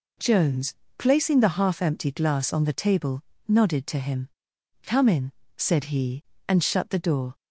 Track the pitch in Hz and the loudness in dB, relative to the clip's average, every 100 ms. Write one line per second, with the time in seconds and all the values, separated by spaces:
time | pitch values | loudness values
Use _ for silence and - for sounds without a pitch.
0 | _ _ - 208 151 131 135 - - - | _ _ 0 2 2 0 -6 -12 -20 -4
1 | 247 302 - 285 214 160 196 170 170 151 | 2 2 4 2 2 2 -2 0 -2 -2
2 | 143 135 160 143 131 156 151 - 208 190 | -4 -2 0 0 -2 -2 -2 -2 0 0
3 | 139 135 - _ - 214 208 147 135 143 | -2 -6 -10 _ 0 2 2 0 -4 -6
4 | 131 131 131 _ _ _ _ _ - 247 | -4 -6 -8 _ _ _ _ _ -2 2
5 | 254 156 131 - - - - 156 143 139 | 4 2 -2 -10 -20 -10 -2 -2 0 -2
6 | 127 131 _ - - 190 - 190 - 185 | -2 -6 _ -18 0 0 2 -2 -2 -2
7 | 170 139 127 - _ | 0 -2 -4 -10 _